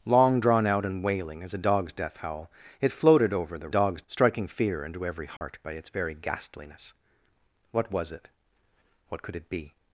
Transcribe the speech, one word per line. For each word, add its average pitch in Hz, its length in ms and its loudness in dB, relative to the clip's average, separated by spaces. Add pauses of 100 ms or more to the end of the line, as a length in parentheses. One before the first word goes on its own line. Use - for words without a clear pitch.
Long 127 340 6
drawn 113 260 4
out 101 200 2
and 95 180 -6
wailing 90 400 -4
as 92 100 -10
a 98 60 -6
dog's 98 340 2
death - 240 -8
howl, 80 320 -10 (320)
it 135 100 2
floated 143 420 6
over 85 260 -4
the 78 100 -12
dog's, 98 380 2
striking 117 400 2
fear 92 360 -2
into 87 220 -8
every 82 200 -6
heart - 380 -12
by 80 100 -10
its 80 160 -12
very 85 260 -4
ghastliness. 76 800 -10 (760)
What 113 180 -2
was 85 220 -2
it? - 180 -16 (800)
What - 140 -10
could 87 160 -10
it 85 120 -12
be? 78 260 -8 (180)